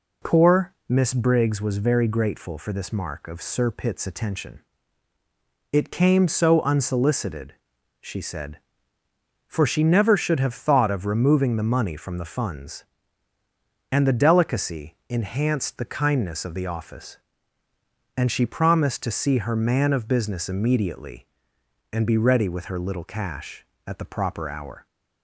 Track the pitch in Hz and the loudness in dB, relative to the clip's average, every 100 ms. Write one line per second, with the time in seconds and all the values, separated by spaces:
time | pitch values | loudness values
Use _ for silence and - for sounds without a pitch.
0 | _ _ - 165 170 185 180 _ - 127 | _ _ 0 6 6 6 0 _ -2 0
1 | 123 127 117 123 113 104 107 101 113 120 | 2 0 2 4 2 0 -2 0 2 2
2 | 117 113 107 - - 78 - 98 92 104 | 2 0 -2 -2 -8 -8 -6 -6 -4 -6
3 | 85 71 - 90 - - 123 - 120 - | -6 -8 -12 -12 -8 -2 -2 -2 -6 -4
4 | 98 - 107 98 - 57 _ _ _ _ | -8 -4 -6 -6 -10 -18 _ _ _ _
5 | _ _ _ _ _ _ _ 147 143 - | _ _ _ _ _ _ _ 0 0 2
6 | 180 185 185 - 165 165 139 143 123 123 | 4 6 4 2 4 4 4 0 0 2
7 | 139 147 101 78 69 - _ _ _ _ | 2 0 -4 -8 -12 -18 _ _ _ _
8 | - 98 - 82 73 78 _ _ _ _ | -10 -8 -8 -8 -10 -12 _ _ _ _
9 | _ _ _ _ _ - 143 - 156 180 | _ _ _ _ _ 0 0 2 4 4
10 | 214 196 - 151 131 - - 139 107 101 | 4 2 2 0 0 -2 2 4 4 0
11 | 101 110 131 147 131 110 110 123 101 76 | 0 2 4 4 2 0 0 0 -2 -4
12 | - 87 82 - 110 73 71 - _ _ | -6 -6 -6 -6 -6 -6 -12 -16 _ _
13 | _ _ _ _ _ _ _ _ _ 139 | _ _ _ _ _ _ _ _ _ 0
14 | 139 120 143 180 165 120 - 80 76 _ | 2 4 4 4 2 -2 -4 -8 -12 _
15 | _ 120 104 127 151 151 - - 123 - | _ -4 -4 -2 -2 -2 -6 -8 -8 -2
16 | 143 143 92 82 90 85 90 82 - 69 | 0 0 -2 -4 -6 -6 -4 -6 -10 -18
17 | - - _ _ _ _ _ _ _ _ | -18 -20 _ _ _ _ _ _ _ _
18 | _ - 127 - 120 - 165 165 143 - | _ -2 0 0 -2 2 2 4 2 -2
19 | 120 - 143 123 98 113 113 131 143 135 | -6 -4 0 0 0 0 2 2 2 0
20 | 110 127 107 90 - 95 113 123 95 62 | 0 0 0 -6 -4 -2 2 2 0 -6
21 | 71 58 _ _ _ _ _ _ _ 113 | -12 -14 _ _ _ _ _ _ _ -2
22 | 113 113 117 127 98 87 - 92 90 90 | 2 4 4 4 2 -2 -6 -4 -4 -6
23 | 82 110 95 69 - - _ _ - 98 | -8 -6 -6 -8 -12 -18 _ _ -12 -10
24 | 82 - 95 - 76 73 71 53 _ _ | -8 -4 -4 -4 -8 -8 -10 -14 _ _
25 | _ _ | _ _